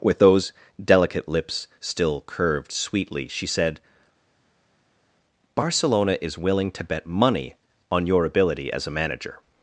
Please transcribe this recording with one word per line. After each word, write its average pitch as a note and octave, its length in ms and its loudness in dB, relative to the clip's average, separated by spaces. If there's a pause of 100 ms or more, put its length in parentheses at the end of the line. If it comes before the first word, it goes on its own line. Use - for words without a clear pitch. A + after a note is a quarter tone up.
With F#2+ 180 0
those F#2+ 360 6 (300)
delicate F#2 440 4
lips - 400 -6 (120)
still D#2 460 -2
curved D#2 460 -4
sweetly, E2 560 -6
she - 180 -8
said, E2 340 -2 (1700)
"Barcelona A#2+ 680 0
is D#2+ 160 -8
willing F#2+ 360 0
to - 100 -12
bet D#2+ 240 -6
money F2 480 0 (360)
on F2+ 140 2
your F2+ 200 2
ability D#2 460 0
as - 160 -6
a D2 40 -8
manager." D2+ 480 -6 (240)